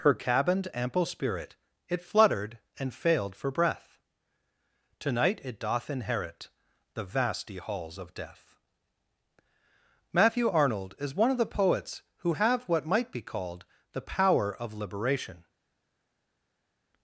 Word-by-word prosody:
Her 145 -4 +6
cabined 180 +10 +2
ample 125 +9 0
spirit - - -4 0.3
It 175 0 -2
fluttered 175 - +4 0.2
and 135 -1 -3
failed 130 - +1
for 135 +7 -3
breath. 170 +5 -1 1.0
Tonight 150 - +1
it 125 -6 -8
doth 120 +5 -2
inherit 130 -7 -4 0.5
The - - -5
vasty 105 -2 -2
halls 85 -2 -7
of 90 -1 -11
death." - - -12 1.5
Matthew 230 +5 +5
Arnold 115 - +2
is 140 -1 -5
one 225 +8 +4
of 265 - +1
the 235 -3 0
poets 195 -2 +1 0.2
who 175 - 0
have 240 +8 +2
what 165 -3 +1
might 220 +8 +1
be 125 - -5
called 90 -4 -7 0.3
"the - - -4
power 180 - +2
of 120 -2 -7
Liberation." 105 -2 -3
135 Hz, 125 wpm, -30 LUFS, -, 1.5 s, Her